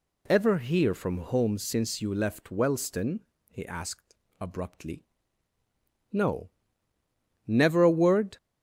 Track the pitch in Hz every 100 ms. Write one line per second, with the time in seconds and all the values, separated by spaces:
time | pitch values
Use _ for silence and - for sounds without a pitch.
0 | _ _ - 202 220 185 120 175 131 90
1 | 95 90 85 127 113 101 - 117 113 -
2 | 104 98 104 - - 95 135 131 - 90
3 | 113 208 _ _ _ - - 87 85 -
4 | _ _ _ _ 95 90 90 _ 78 -
5 | _ _ _ _ _ _ _ _ _ _
6 | _ 196 185 80 - _ _ _ _ _
7 | _ _ _ _ - 113 160 170 170 165
8 | 175 196 202 - _ _